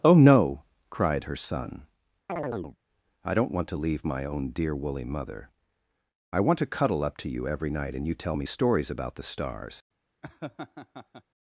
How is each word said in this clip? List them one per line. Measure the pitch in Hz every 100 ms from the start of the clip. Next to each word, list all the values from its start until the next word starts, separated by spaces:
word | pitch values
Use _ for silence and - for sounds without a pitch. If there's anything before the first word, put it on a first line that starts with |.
"Oh, | 156
no!" | 175 139 135 73 71 _ _ _
cried | - 85 73
her | 76
son. | 71 - 71 - 64 67 _ _ _ - 175 147 113 78 - _ _ _ _
"I | 90
don't | 92 -
want | 87 82
to |
leave | 80 80 76
my | 78 67
own | 69 73 67
dear | 62 80
woolly | 73 71 69
mother! | 62 73 65 53 - _ _ _ _ _ _ _ _
I | 90
want | 110 170
to | 139
cuddle | - 135 80
up | 73 -
to | -
you | 62 64
every | 73 76
night | 73 69
and | 65 78
you |
tell | 80 -
me | 73
stories | 69 - 123 98 69
about | 67 62 -
the |
stars." | - - 69 53 55 - _ _ _ _ - _ 143 - 143 - 127 131 - 120 _ _